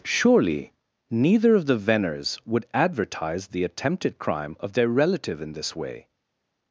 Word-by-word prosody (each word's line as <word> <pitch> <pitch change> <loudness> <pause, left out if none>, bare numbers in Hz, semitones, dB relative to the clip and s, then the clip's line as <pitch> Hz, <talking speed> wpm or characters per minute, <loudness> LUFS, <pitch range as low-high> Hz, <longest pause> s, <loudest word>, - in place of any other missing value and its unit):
Surely 220 - +3 0.4
neither 210 - +5
of 195 -9 +3
the 135 -3 +3
Venners 100 -9 -1
would - - -2
advertise 90 +5 -2
the 90 -1 -3
attempted 90 - -3
crime 75 +1 -5
of 100 - -8
their 120 -2 +2
relative 145 - 0
in 75 -1 -9
this 75 0 -6
way. - - -10
105 Hz, 145 wpm, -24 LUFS, -, 0.4 s, neither